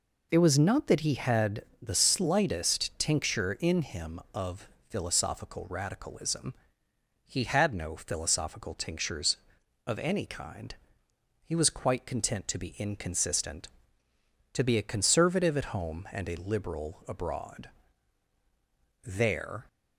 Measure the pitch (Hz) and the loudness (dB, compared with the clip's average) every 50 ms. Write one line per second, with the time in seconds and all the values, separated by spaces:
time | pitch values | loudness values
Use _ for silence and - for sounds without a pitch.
0 | _ _ _ _ _ _ - 165 175 165 135 143 147 190 233 302 - - 196 147 | _ _ _ _ _ _ 6 8 8 8 8 8 8 8 6 4 6 4 4 4
1 | 151 151 135 - - 131 120 110 110 104 104 117 - - - _ - 107 - - | 4 0 0 2 2 4 4 4 4 2 0 -4 -8 -14 -20 _ -8 -2 2 4
2 | - - - - 185 151 175 208 208 151 - 85 85 - - - - - - - | 4 4 4 2 2 2 4 2 2 2 0 -2 0 0 0 0 -2 -6 -4 -4
3 | - - 151 139 - - - 117 92 92 101 - - 170 180 180 139 - - 90 | 0 2 2 2 2 0 0 0 0 -2 -2 0 2 2 2 2 0 -2 -6 -8
4 | 87 82 82 85 - _ - 104 95 90 90 98 - - - _ _ _ - 104 | -8 -8 -10 -10 -12 _ -6 -4 -4 -4 -6 -8 -14 -20 -20 _ _ _ -6 -4
5 | 85 87 - - - 90 - - - - - - 92 95 90 87 98 95 - - | -2 0 0 0 2 0 -4 -6 -10 -12 -10 -10 -8 -6 -6 -6 -6 -6 -8 -10
6 | - - - - - - - - - - - - _ _ _ _ _ _ _ _ | -12 -14 -14 -8 -6 -6 -6 -6 -6 -12 -12 -12 _ _ _ _ _ _ _ _
7 | _ _ _ _ _ _ - 135 117 - - 139 160 160 110 87 78 80 78 - | _ _ _ _ _ _ -4 -4 -2 2 4 4 4 4 0 -4 -6 -6 -8 -10
8 | - - - 80 80 78 - - 78 80 - 113 - - - - - - 82 82 | -8 -6 -6 -4 0 0 0 0 -2 -8 -8 -10 -12 -12 -8 -8 -8 -8 -6 -6
9 | - - 87 76 73 - - - _ _ _ _ _ _ _ _ _ - 113 - | -6 -6 -6 -2 0 -2 -2 -2 _ _ _ _ _ _ _ _ _ -6 -6 -4
10 | - 151 202 190 - - - - - 80 - 110 107 117 - - _ _ _ _ | -2 -2 -2 -2 -4 -6 -10 -12 -12 -12 -12 -12 -12 -14 -14 -16 _ _ _ _
11 | _ _ _ _ _ _ _ _ _ _ 160 170 156 - - - - 131 127 123 | _ _ _ _ _ _ _ _ _ _ 0 2 2 2 2 2 0 2 2 2
12 | _ - 131 117 - - 117 98 - - - 95 92 90 - - 107 104 104 - | _ -4 -4 -2 -2 -2 -2 -4 -4 -6 -6 -6 -6 -8 -6 -6 -4 -4 -4 -4
13 | - 95 87 - - 87 - - - - 71 78 - - _ _ _ _ _ _ | -6 -4 0 0 0 0 0 -2 -2 -4 -10 -12 -14 -18 _ _ _ _ _ _
14 | _ _ _ _ _ _ _ _ _ _ _ - 127 127 120 107 101 - - 104 | _ _ _ _ _ _ _ _ _ _ _ -2 2 2 2 2 0 -2 -4 0
15 | 92 - - 165 170 180 175 190 180 170 147 143 - - - - 85 80 78 82 | 2 4 6 6 6 6 4 2 2 2 0 0 -4 -2 -4 -4 -4 -4 -6 -8
16 | 101 - - - 90 87 85 - 90 98 107 104 101 - 80 76 76 78 82 - | -10 -8 -8 -6 -4 -4 -6 -6 -4 -2 -2 -2 -2 -4 -6 -4 -6 -8 -8 -12
17 | - - 107 - 90 82 69 - - - - - - - - - _ _ _ _ | -12 -12 -8 -6 -4 -4 -4 -4 -6 -10 -14 -16 -18 -18 -20 -20 _ _ _ _
18 | _ _ _ _ _ _ _ _ _ _ _ _ _ _ _ _ _ _ _ _ | _ _ _ _ _ _ _ _ _ _ _ _ _ _ _ _ _ _ _ _
19 | _ 113 90 95 117 110 90 73 - - - 113 - _ _ _ _ _ _ | _ -10 -2 0 0 0 0 -2 -4 -8 -10 -12 -12 _ _ _ _ _ _